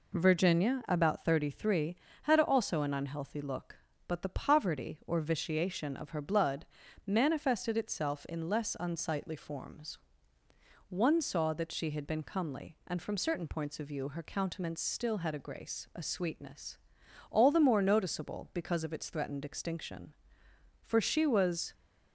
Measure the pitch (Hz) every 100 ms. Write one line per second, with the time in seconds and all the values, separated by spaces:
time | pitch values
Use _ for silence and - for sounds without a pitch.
0 | _ 180 185 180 180 170 208 262 - 175
1 | 160 - - 160 147 - 214 180 151 180
2 | - - - 311 294 269 - 160 143 139
3 | 139 143 139 151 143 131 - - _ _
4 | - 175 180 - - 294 214 147 - 156
5 | - 165 151 160 - 156 185 - 147 135
6 | 143 151 147 208 151 139 - - - -
7 | - 208 285 320 277 233 - 220 220 -
8 | 147 147 - 165 165 214 214 - 175 170
9 | - 151 - 156 - 143 - - 151 -
10 | _ _ _ _ _ _ _ - _ 180
11 | 247 330 - 175 160 156 165 - 156 147
12 | 147 156 151 190 165 131 - - - 180
13 | - 202 - 311 160 - 147 - 143 143
14 | 135 143 - 202 190 - 175 165 - -
15 | 233 214 165 151 - - - - - -
16 | - - 170 151 - 143 - - _ _
17 | - - - 202 262 320 285 214 190 214
18 | 190 - - - - 175 - 170 156 156
19 | - 160 - 143 143 - - 165 - -
20 | 113 - _ - - - - _ _ 226
21 | - - 311 220 185 170 - - _ _
22 | _